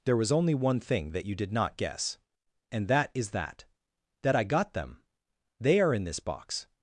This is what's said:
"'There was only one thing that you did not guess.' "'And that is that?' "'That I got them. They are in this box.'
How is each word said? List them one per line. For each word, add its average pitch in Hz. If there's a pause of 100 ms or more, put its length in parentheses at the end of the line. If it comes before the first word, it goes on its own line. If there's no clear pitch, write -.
"'There 123
was 110
only 160
one 127
thing 82
that 87
you 101
did 98
not 104
guess.' - (520)
"'And 107
that 139
is 120
that?' 85 (580)
"'That 135
I 117
got 151
them. 67 (560)
They 156
are 165
in 101
this 80
box.' - (160)